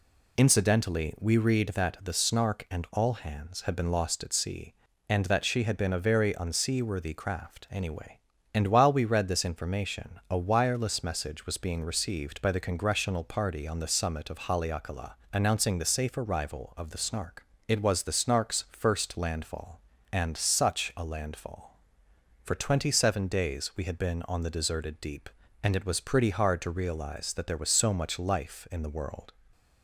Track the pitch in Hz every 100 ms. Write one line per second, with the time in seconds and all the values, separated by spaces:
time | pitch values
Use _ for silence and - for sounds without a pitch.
0 | _ _ _ - 131 - 101 110 101 82
1 | 78 - 101 113 113 110 101 - 90 -
2 | - - - 117 113 104 - 87 82 -
3 | 117 113 80 73 78 - - 87 85 87
4 | 80 - - - 101 95 - _ _ _
5 | - 104 92 95 - 127 113 107 95 90
6 | 101 113 107 - 85 - - 131 117 95
7 | 82 76 - 82 - - - 98 85 76
8 | - - _ _ _ 110 98 117 139 139
9 | 110 110 95 90 90 82 82 101 98 -
10 | - 85 _ 92 90 113 127 123 110 -
11 | 85 - 76 76 - - 92 85 80 -
12 | - 87 71 - 101 92 - 87 104 101
13 | - 90 82 - 101 78 76 82 76 -
14 | 95 78 - 78 - 90 82 78 - 67
15 | - - - 101 101 107 110 90 78 -
16 | 131 - 110 87 73 71 - - 80 -
17 | - 113 85 - _ _ - 110 104 92
18 | - - - 120 110 - - - 113 104
19 | - - 85 80 78 - - - - _
20 | _ 95 82 78 - - - - - -
21 | 82 78 76 76 - - - _ _ _
22 | _ _ _ _ - - - 139 147 -
23 | 117 104 92 95 82 67 - - 90 85
24 | 90 85 - 87 82 82 78 80 78 76
25 | 76 71 - - - _ 104 95 92 85
26 | - 135 117 98 101 87 90 85 90 80
27 | 73 71 - - 82 80 78 - 113 92
28 | 78 - 90 92 67 - - 85 78 78
29 | 71 - - _ _ - _ _